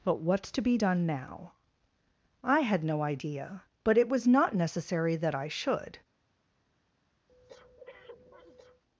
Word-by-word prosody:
But 175 -3 0
what's 185 +4 -1
to 265 - -2
be 245 -1 +2
done 185 -6 +1
now?" 145 -4 -7 0.9
I 270 +5 +3
had 195 - 0
no 155 -1 -1
idea; 150 +5 -7 0.2
but 220 0 +4
it 240 0 +6
was 255 -2 +1
not 255 -3 +5
necessary 165 -1 -1
that 160 -3 -2
I 135 +2 -5
should. 260 - -4
175 Hz, 120 wpm, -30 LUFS, 155-235 Hz, 0.9 s, it